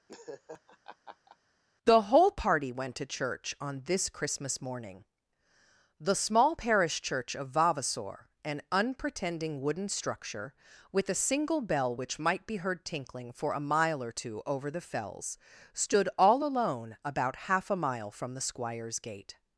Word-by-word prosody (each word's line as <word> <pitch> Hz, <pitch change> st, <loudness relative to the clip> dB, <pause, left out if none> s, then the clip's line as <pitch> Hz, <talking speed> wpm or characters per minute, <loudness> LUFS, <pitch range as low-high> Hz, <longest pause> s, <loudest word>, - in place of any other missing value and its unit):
The 225 Hz, -1 st, +9 dB
whole 290 Hz, -, +8 dB
party 170 Hz, -, +1 dB
went 130 Hz, 0 st, -6 dB
to -, -, -6 dB
church -, -, -4 dB
on 140 Hz, -2 st, -8 dB
this 185 Hz, +5 st, +1 dB
Christmas 145 Hz, -3 st, -3 dB
morning. 120 Hz, -8 st, -10 dB, 0.9 s
The 195 Hz, +6 st, +1 dB
small 230 Hz, -, +5 dB
parish 215 Hz, -, +2 dB
church 130 Hz, -, -3 dB
of 135 Hz, -1 st, -8 dB
Vavasor, 160 Hz, -3 st, +1 dB
an 145 Hz, -2 st, -5 dB
unpretending 180 Hz, -, -2 dB
wooden 175 Hz, +8 st, -2 dB
structure, -, -, -5 dB, 0.4 s
with 195 Hz, 0 st, +1 dB
a 190 Hz, -, 0 dB
single 300 Hz, -, +2 dB
bell 140 Hz, -, 0 dB
which 130 Hz, +1 st, -5 dB
might 170 Hz, +4 st, 0 dB
be 220 Hz, -, -4 dB
heard 185 Hz, -2 st, -4 dB
tinkling 125 Hz, -6 st, -8 dB
for 150 Hz, +4 st, -3 dB
a -, -, -2 dB
mile 150 Hz, 0 st, +2 dB
or 115 Hz, -1 st, -7 dB
two 115 Hz, -3 st, -7 dB
over 145 Hz, 0 st, -3 dB
the 175 Hz, -, -6 dB
fells, -, -, -7 dB, 0.4 s
stood 200 Hz, -2 st, +3 dB
all 220 Hz, -, +7 dB
alone 205 Hz, -, -1 dB
about 135 Hz, +2 st, -3 dB
half 190 Hz, +2 st, +2 dB
a -, -, +3 dB
mile 125 Hz, -, -3 dB
from 130 Hz, +3 st, -9 dB
the 130 Hz, -, -7 dB
Squire's 115 Hz, -2 st, -4 dB
gate. 100 Hz, -4 st, -13 dB
155 Hz, 145 wpm, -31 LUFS, 130-195 Hz, 0.9 s, The